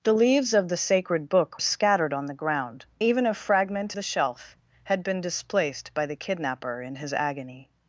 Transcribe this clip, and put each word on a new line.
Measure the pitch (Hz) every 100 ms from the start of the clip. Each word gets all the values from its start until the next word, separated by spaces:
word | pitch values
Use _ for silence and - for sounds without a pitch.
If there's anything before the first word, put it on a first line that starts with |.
The | -
leaves | 220 240 277 247
of | 214 180
the | 175
sacred | - 190 - 170 147
book | 185 156 -
scattered | - - 208 196 156
on | 139 139
the |
ground, | 139 156 147 123 127 - _
even | 226 240 240
a |
fragment | 208 - 196 196 202 202 202
the |
shelf | 190 180 135 120 - _ _ _
had | - 190
been | 185 185
displaced | 175 - - 202 151 135 -
by | - 147
the |
kidnapper | 151 - 180 139 127 127 120
in | 127
his | 135 147
agony. | 139 147 143 127 131 135 _